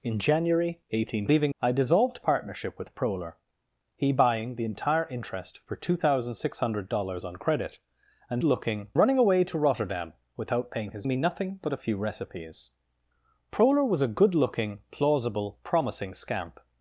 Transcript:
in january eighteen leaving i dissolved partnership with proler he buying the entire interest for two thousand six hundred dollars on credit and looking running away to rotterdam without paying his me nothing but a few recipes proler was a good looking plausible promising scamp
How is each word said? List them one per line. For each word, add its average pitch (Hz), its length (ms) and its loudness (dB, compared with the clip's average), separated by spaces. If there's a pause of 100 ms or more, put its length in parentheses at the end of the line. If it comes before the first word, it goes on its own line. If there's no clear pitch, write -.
in 113 140 -2
january 170 720 2
eighteen 110 380 -2
leaving 147 320 4
i 123 120 2
dissolved 139 500 2
partnership 104 560 -2
with - 180 -12
proler 92 440 -4 (560)
he 139 180 0
buying 120 440 2
the 117 80 -2
entire 147 440 -2
interest 120 560 -8
for 104 100 -6
two 175 220 0
thousand 127 380 0
six - 240 -4
hundred 107 280 -2
dollars 95 380 -2
on 90 120 -8
credit 117 420 -2 (500)
and 123 140 -2
looking 113 560 0
running 247 200 4
away 190 280 4
to 170 140 -4
rotterdam 95 540 0 (220)
without 120 380 -2
paying 107 180 -4
his 104 160 -8
me 131 100 0
nothing 185 440 -2
but 151 120 -4
a 160 100 -6
few 107 140 0
recipes 92 760 -6 (800)
proler 277 340 4
was 185 160 2
a 135 60 4
good 180 260 4
looking 117 460 0 (120)
plausible 117 720 0
promising 110 520 -2
scamp 90 440 -6 (220)